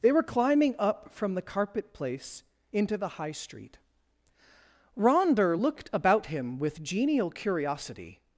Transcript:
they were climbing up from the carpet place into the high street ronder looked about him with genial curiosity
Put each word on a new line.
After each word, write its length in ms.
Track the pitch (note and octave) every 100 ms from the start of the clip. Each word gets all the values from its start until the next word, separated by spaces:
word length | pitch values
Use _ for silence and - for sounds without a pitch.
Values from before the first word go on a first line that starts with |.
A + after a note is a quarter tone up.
they 100 | A3+
were 120 | D4+
climbing 520 | D#4 B3 B3+ D4 D4 A#3
up 360 | G3+ G#3+ -
from 220 | - G3+
the 60 | F#3
carpet 520 | - G3 G3+ G#3 -
place 500 | - C3+ C3+ - - _ _ _
into 260 | G#3 G#3 G#3
the 120 | F#3+
high 220 | - D#3
street 460 | D3+ - A2 G#2+ - _ _ _ _ _ _ _ _ _ _ _ -
ronder 640 | A3 D#4 F#4 A3 F#3 E3+
looked 300 | C4+ - -
about 340 | G3 F#3 G#3+ C#3+
him 320 | D3+ B2 B2+
with 240 | D3+ D3+
genial 480 | D3+ F#3 C#4+ C#4+ F3
curiosity 920 | - G#3 F3 C#3+ C#3+ - - E2+ F#2 _